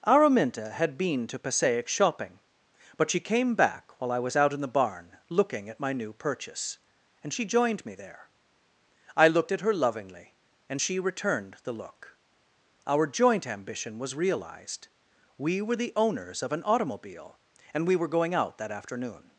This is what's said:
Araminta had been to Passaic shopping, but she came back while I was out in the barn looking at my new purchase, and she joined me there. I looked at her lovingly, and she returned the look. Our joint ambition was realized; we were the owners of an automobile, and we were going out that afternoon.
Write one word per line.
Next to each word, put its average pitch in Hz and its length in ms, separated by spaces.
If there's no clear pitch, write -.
Araminta 214 640
had 147 260
been 143 300
to 131 100
Passaic 127 500
shopping, 110 520
but 156 140
she 180 80
came 240 340
back 135 480
while 123 100
I 123 60
was 123 180
out 143 160
in 143 80
the 135 160
barn 92 420
looking 139 400
at 110 100
my 135 140
new 110 180
purchase, - 680
and 147 80
she 240 140
joined 233 400
me 151 80
there. - 360
I 156 120
looked 165 240
at 190 100
her 208 140
lovingly, 110 580
and 135 140
she 185 200
returned 175 640
the 123 100
look. - 420
Our 147 180
joint 226 400
ambition 107 520
was 127 180
realized; 98 720
we 175 220
were 220 160
the 233 220
owners 131 440
of 127 120
an 165 100
automobile, 107 760
and 165 120
we 180 120
were 165 100
going 170 260
out 127 240
that 107 140
afternoon. 110 560